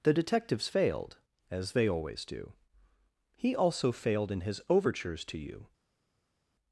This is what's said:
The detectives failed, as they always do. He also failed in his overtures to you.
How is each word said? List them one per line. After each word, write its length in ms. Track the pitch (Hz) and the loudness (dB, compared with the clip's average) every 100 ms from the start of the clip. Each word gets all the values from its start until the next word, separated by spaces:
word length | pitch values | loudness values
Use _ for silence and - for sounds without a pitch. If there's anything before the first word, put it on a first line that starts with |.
The 100 | 151 | 4
detectives 540 | 156 - 226 233 110 - | 2 2 -2 0 -4 0
failed, 520 | 190 151 60 50 - _ _ _ | 2 2 0 -8 -14 _ _ _
as 220 | 92 95 | -6 -2
they 140 | 127 110 | 2 2
always 380 | 85 78 55 | 0 -4 -8
do. 280 | - 60 50 - _ _ _ _ _ _ _ _ | -10 -10 -10 -18 _ _ _ _ _ _ _ _
He 180 | 240 | -2
also 360 | 254 175 - 127 | 2 2 4 0
failed 400 | - 117 104 104 | 0 0 0 0
in 100 | 98 | -2
his 180 | 95 98 - | -4 -6 2
overtures 560 | 185 156 - 92 80 | 4 4 0 -6 -8
to 120 | - 80 | -8 -8
you. 300 | 76 98 107 _ _ _ _ _ _ _ _ _ _ | -10 -12 -18 _ _ _ _ _ _ _ _ _ _